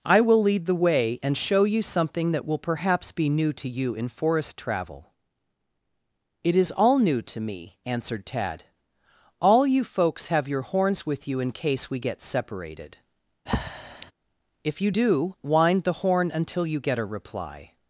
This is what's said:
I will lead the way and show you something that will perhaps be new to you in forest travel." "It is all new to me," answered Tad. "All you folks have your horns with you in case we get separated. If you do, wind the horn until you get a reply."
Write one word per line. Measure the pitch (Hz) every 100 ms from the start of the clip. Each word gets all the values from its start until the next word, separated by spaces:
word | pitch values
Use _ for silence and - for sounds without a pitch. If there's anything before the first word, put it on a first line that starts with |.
I | - 196
will | 226 226
lead | 202 202
the | 170
way | 175 175 151 117 120
and | 139 139
show | - 196
you | 208 220
something | 208 180 165 170 165
that | 160
will | - 151
perhaps | - 160 185 180 -
be | - 147
new | 151 156
to | 143 135
you | 123 131
in | 107 120
forest | - 160 160 147 -
travel." | - 101 87 71 - _ _ _ _ _ _ _ _ _ _ _ _ _
"It | 170
is | 180 180
all | - 220 277
new | 202 127
to | - 113
me," | 110 95 85 _
answered | 123 120 - 110
Tad. | - 123 98 80 - _ _ _ _ _ _ _
"All | 185 233 277
you | 262
folks | 240 - 170 - -
have | 160 135
your | 139
horns | 131 190 190 196
with | - 143 -
you | 131
in | 127
case | - 156 135 -
we | 131
get | 120 95
separated. | - 131 - 98 82 80 76 - _ _ _ _ - - - - - - - _ _ _ _ _
If | 151 -
you | 202
do, | 190 240 151 175 -
wind | 143 156 165 190
the | 180 165
horn | 190 180 175
until | 160 165 180 165
you | 151
get | 139 120
a |
reply." | 104 104 - 101 80 73 - _